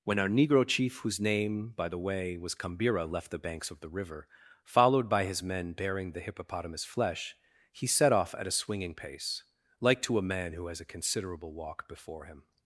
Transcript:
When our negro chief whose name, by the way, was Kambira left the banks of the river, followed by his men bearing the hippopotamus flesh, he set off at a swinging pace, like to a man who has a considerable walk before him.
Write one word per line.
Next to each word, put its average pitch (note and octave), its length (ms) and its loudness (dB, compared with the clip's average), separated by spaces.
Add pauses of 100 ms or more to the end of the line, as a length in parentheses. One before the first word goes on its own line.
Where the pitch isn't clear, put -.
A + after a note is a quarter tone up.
When G2+ 140 2
our G2 100 4
negro C3+ 400 6
chief B2+ 320 0
whose G2+ 200 -2
name, G#2+ 540 0
by - 140 -2
the F2 100 -4
way, F#2 380 -2
was E2+ 200 -8
Kambira F2+ 540 0
left E2+ 200 -4
the F2 80 -6
banks E2 320 -8
of D#2 120 -14
the D#2+ 80 -12
river, E2 380 -8 (360)
followed B2+ 440 6
by G2+ 180 4
his F#2 180 -4
men F#2 300 -4
bearing F#2+ 400 -4
the E2+ 60 -8
hippopotamus E2+ 640 -8
flesh, - 520 -4 (360)
he - 140 -8
set C#3 260 6
off F#2+ 220 4
at G2+ 140 -6
a F#2 40 -4
swinging F#2 440 -4
pace, - 480 -10 (360)
like B2+ 220 4
to A#2 160 2
a G2 60 2
man F#2 300 -2
who E2+ 140 -6
has E2+ 140 -8
a E2 40 -12
considerable F2 680 -6
walk D#2 340 -10
before D#2+ 380 -14
him. D2+ 200 -18 (200)